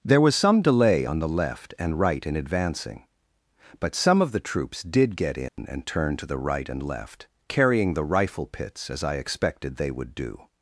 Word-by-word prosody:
There 140 +2 +7
was 150 -2 +7
some 205 +7 +6
delay 120 - +5
on 75 +3 -3
the 80 0 -2
left 85 +1 -3
and 80 -2 -2
right - - +1
in 75 0 -4
advancing, 85 +3 -4 0.7
but - - -3
some 185 +1 +6
of 165 -9 +1
the 105 - -1
troops - - -5
did 115 +3 +3
get - - -3
in 65 -1 -9
and - - -10
turn 75 -2 -1
to - - -10
the 70 - -4
right 70 0 -3
and 65 +2 -6
left, 70 -1 -9 0.2
carrying 115 - +3
the 80 - -1
rifle 95 +4 0
pits - - -10
as - - -6
I 70 0 -2
expected 65 0 -4
they 70 - -2
would 65 -1 -9
do. - - -10
80 Hz, 205 wpm, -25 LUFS, -, 0.7 s, There